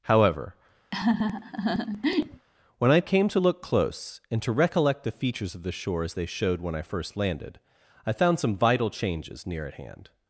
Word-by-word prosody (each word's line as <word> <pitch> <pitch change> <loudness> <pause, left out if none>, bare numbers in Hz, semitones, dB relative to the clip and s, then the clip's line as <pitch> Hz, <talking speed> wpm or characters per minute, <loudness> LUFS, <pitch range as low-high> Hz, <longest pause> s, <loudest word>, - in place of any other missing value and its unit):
However, 105 -10 +4 2.2
when 120 +2 +6
I 165 +4 +8
came 195 +2 +3
to 195 - +2
look 180 -1 +3
close, - - -1
and 115 -1 -1
to 120 - -1
recollect 150 -1 +3
the 115 - -2
features 115 -8 -4
of 90 - -14
the 90 - -4
shore 85 -3 -3
as 80 - -6
they 90 -2 -4
showed 90 0 -1
when 85 -2 -5
I 80 - -4
first - - -7
landed, 95 -8 -4 0.5
I 110 - 0
found 175 +6 +3
some 110 -7 0
vital 115 +1 +4
changes 85 -9 -6
near 80 -4 -6
at 70 - -12
hand. - - -16
110 Hz, 175 wpm, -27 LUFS, 90-140 Hz, 2.2 s, I